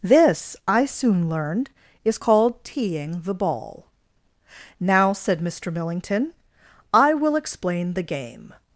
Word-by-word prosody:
This, 290 - +5
I 240 +4 +4
soon 210 -11 0
learned, 160 - -3 0.3
is 220 0 +1
called 230 +2 +3
"teeing" 170 - -5
the 200 +3 -4
ball. 185 - -5 0.9
"Now," 190 0 +4
said 195 -3 -2
Mister 175 0 -5
Millington, 180 - -3 0.6
"I 295 +2 +7
will 305 0 +1
explain 180 -11 -3
the 185 - -2
game. 135 -7 -9
195 Hz, 125 wpm, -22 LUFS, 170-240 Hz, 0.9 s, I